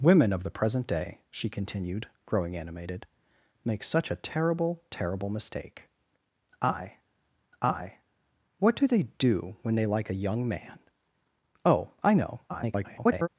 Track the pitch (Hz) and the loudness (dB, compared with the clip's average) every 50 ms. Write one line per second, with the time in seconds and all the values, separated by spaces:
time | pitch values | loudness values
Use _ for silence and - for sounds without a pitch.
0 | 135 160 190 180 127 101 98 90 92 87 - - - 110 113 127 123 - 85 80 | 8 8 8 8 8 6 2 0 -2 -6 -2 0 0 0 0 -2 -2 -2 -2 -2
1 | - - - _ _ _ - - - 107 - 101 101 - - 101 92 87 92 107 | -2 -6 -10 _ _ _ -10 -6 -6 -6 -4 -6 -6 -6 -6 -6 -4 -4 -4 -6
2 | 113 - _ _ _ - - 101 87 87 90 85 80 85 82 87 87 90 90 104 | -8 -10 _ _ _ -2 0 0 0 0 -4 -6 -8 -8 -10 -10 -8 -8 -8 -10
3 | - _ _ _ _ _ _ _ _ _ _ _ _ 120 110 101 - - - 160 | -10 _ _ _ _ _ _ _ _ _ _ _ _ -4 -4 -2 -2 0 0 0
4 | 165 - 101 - - - - 156 160 165 165 170 170 170 175 165 _ _ - - | 0 0 -6 -6 -6 -6 -4 -2 0 0 0 0 -2 -2 -2 -6 _ _ -6 -4
5 | 98 87 95 98 202 202 104 113 - - - - - - _ - - _ _ _ | -2 -2 -2 -2 -4 -4 -4 -4 -6 -6 -6 -8 -10 -10 _ -20 -20 _ _ _
6 | _ _ _ _ _ _ _ _ _ _ _ _ - 127 - - 90 101 - _ | _ _ _ _ _ _ _ _ _ _ _ _ -2 0 0 -2 -10 -12 -14 _
7 | _ _ _ _ _ _ _ _ _ _ _ _ - 127 - 82 85 95 - _ | _ _ _ _ _ _ _ _ _ _ _ _ -2 -2 -2 -2 -8 -12 -14 _
8 | _ _ _ _ _ _ _ _ _ _ _ _ 185 220 226 - 285 247 254 208 | _ _ _ _ _ _ _ _ _ _ _ _ 2 2 4 4 2 4 4 2
9 | 139 110 _ _ - 127 107 90 90 92 98 _ - 117 113 113 110 104 104 110 | 2 0 _ _ 2 2 2 2 -2 -6 -12 _ -2 0 0 2 2 2 0 -2
10 | 107 - 95 95 98 98 104 117 123 120 95 82 - - - - _ _ _ _ | -2 -2 -4 -2 -2 -2 -2 -2 -2 -4 -4 -6 -8 -16 -20 -20 _ _ _ _
11 | _ _ _ _ _ _ _ _ _ _ _ _ _ 180 143 80 - - _ _ | _ _ _ _ _ _ _ _ _ _ _ _ _ 4 4 4 2 -6 _ _
12 | - 202 214 170 95 - 117 - _ _ - - 113 113 - 101 95 - - - | 2 4 4 4 2 0 -6 -12 _ _ -8 -4 -4 -2 -2 -2 -4 -6 -12 0
13 | 120 240 - - 165 170 _ | 0 0 0 0 -4 -6 _